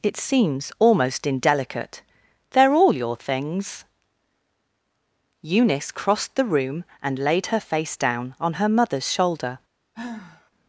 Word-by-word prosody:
It 210 - -1
seems 170 - 0
almost 190 - +3
indelicate. 135 0 -1 0.5
They're 265 +1 +6
all 360 +5 +6
your 120 -2 -4
things.' 145 - -5 1.6
Eunice 185 - +1
crossed 200 +1 -1
the 270 - +1
room 150 - -2 0.2
and 135 -1 -3
laid 160 +7 0
her 225 - 0
face 155 -5 -4
down 120 +2 -2
on 170 0 -2
her 210 +5 0
mother's 215 - +1
shoulder. 150 -9 -1
160 Hz, 120 wpm, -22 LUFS, 135-210 Hz, 1.6 s, They're